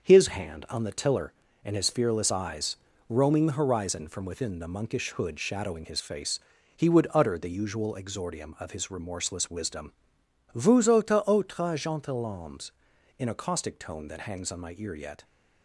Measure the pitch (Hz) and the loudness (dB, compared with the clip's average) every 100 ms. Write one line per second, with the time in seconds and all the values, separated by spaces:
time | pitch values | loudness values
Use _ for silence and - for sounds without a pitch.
0 | - 190 - 95 80 78 - 123 107 - | 12 10 10 -4 -10 -12 -8 -4 -4 0
1 | 143 117 78 _ _ _ 101 101 - - | 0 2 -2 _ _ _ -6 -2 -2 0
2 | 120 110 101 95 90 78 - - _ _ | 0 2 0 0 -4 -6 -8 -8 _ _
3 | _ 113 139 151 160 135 143 117 98 92 | _ 2 4 4 2 2 2 2 0 -4
4 | 78 - 92 - 123 87 82 95 113 123 | -8 -8 -8 -6 -6 -6 -6 -6 -4 -4
5 | - - 90 73 - 98 101 82 78 78 | -4 -4 -6 -4 -6 -4 -6 -8 -8 -10
6 | - 73 - - _ _ _ - 165 170 | -8 -8 -6 -8 _ _ _ 0 6 6
7 | 160 156 120 85 87 90 107 110 107 95 | 6 4 4 0 -4 -4 -4 -4 -6 -6
8 | 95 98 87 76 76 78 87 104 - 92 | -10 -8 -8 -8 -14 -12 -10 -8 -8 -8
9 | 85 85 - 90 - 85 80 78 78 _ | -8 -6 -6 -4 -6 -4 -6 -8 -12 _
10 | _ _ _ _ _ 120 151 247 220 226 | _ _ _ _ _ 2 6 8 8 4
11 | 214 214 202 214 - - 175 156 165 156 | 4 2 4 2 0 -4 -2 -2 -4 -6
12 | 143 127 113 95 80 69 - _ _ _ | -4 -4 -4 -6 -12 -14 -16 _ _ _
13 | _ _ 120 101 - 175 107 - - 78 | _ _ -4 -2 -4 -4 -4 -10 -12 -10
14 | 76 80 - 95 90 87 85 90 107 78 | -10 -12 -10 -8 -8 -8 -10 -10 -8 -8
15 | 71 76 _ _ _ _ | -10 -14 _ _ _ _